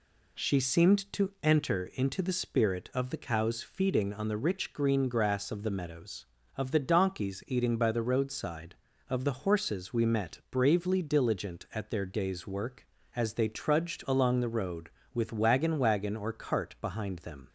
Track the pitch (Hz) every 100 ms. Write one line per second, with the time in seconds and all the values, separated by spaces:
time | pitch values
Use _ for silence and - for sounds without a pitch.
0 | _ _ _ - - 139 131 - 175 202
1 | - - 190 _ 156 156 - 98 90 -
2 | 135 - 175 90 - 135 107 92 - 127
3 | 127 - - 113 110 117 - - 190 135
4 | 101 104 107 107 139 196 - - 143 135
5 | 131 120 104 101 - 104 104 98 85 82
6 | 87 - - _ _ - 131 147 135 170
7 | 190 190 98 95 - 127 120 117 113 113
8 | 117 131 139 - 90 80 87 - _ _
9 | _ 127 131 127 196 202 - 95 90 117
10 | 113 113 - - _ 127 131 170 180 185
11 | 156 147 120 98 98 85 - 110 - 107
12 | 95 104 95 90 - 98 117 - _ _
13 | _ - 113 - 110 - - 151 170 -
14 | - 135 127 123 120 113 95 85 82 _
15 | _ 120 113 110 110 131 165 156 120 104
16 | 101 107 104 - - 127 85 - 101 98
17 | 101 90 - 73 65